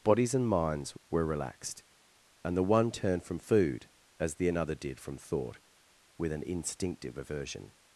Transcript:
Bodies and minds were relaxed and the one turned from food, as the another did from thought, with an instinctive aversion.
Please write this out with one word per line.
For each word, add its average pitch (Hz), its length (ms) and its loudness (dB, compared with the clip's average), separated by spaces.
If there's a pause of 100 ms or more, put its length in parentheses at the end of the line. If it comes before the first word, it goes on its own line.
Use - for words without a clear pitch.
Bodies 117 300 6
and 127 140 2
minds 80 480 0 (140)
were 82 160 2
relaxed 76 580 -6 (600)
and 87 120 -2
the 92 80 2
one 110 280 4
turned 90 320 -2
from 87 160 -8
food, 82 500 2 (300)
as 82 160 -2
the 90 140 2
another 85 280 0
did 69 240 -8
from 69 180 -10
thought, 65 420 -6 (580)
with 82 140 -2
an 76 120 -6
instinctive 82 760 -6
aversion. 67 540 -10 (240)